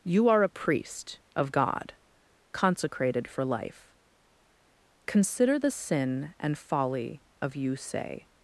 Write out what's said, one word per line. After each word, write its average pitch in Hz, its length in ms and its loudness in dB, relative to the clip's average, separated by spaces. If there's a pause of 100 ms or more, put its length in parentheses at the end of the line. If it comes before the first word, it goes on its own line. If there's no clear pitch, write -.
"You 202 260 4
are 214 120 8
a 196 80 4
priest - 680 -4 (160)
of 139 180 -2
God, - 420 0 (600)
consecrated 131 760 0
for - 160 -4
life. - 540 -6 (1080)
Consider 247 540 2
the 277 120 2
sin 139 680 -2
and 147 180 -2
folly 131 640 -2 (200)
of 139 160 -4
you 135 180 -2
say. - 540 -8 (140)